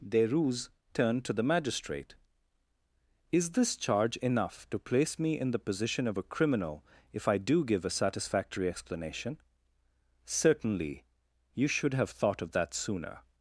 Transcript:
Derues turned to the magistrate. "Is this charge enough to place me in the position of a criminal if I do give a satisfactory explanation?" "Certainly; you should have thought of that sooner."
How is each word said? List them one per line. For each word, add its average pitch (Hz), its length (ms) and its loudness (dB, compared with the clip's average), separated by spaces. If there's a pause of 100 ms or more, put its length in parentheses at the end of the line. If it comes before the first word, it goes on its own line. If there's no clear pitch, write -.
Derues 120 640 2 (240)
turned 123 320 2
to 117 80 -4
the 110 100 0
magistrate. 127 720 -2 (1160)
"Is 170 200 2
this 240 240 2
charge 113 420 2
enough 120 520 -2
to 104 100 -4
place 135 400 0
me 160 200 0
in 127 120 0
the 117 80 0
position 110 480 -2
of 98 120 -2
a 95 60 -4
criminal 98 600 0 (280)
if - 160 -4
I 101 100 4
do 135 260 2
give 98 220 2
a 90 40 0
satisfactory - 800 -2
explanation?" 85 720 -6 (880)
"Certainly; 95 760 2 (500)
you 127 140 0
should 147 260 0
have 131 160 2
thought - 320 0
of 87 100 -6
that 87 220 0
sooner." 92 500 -6 (180)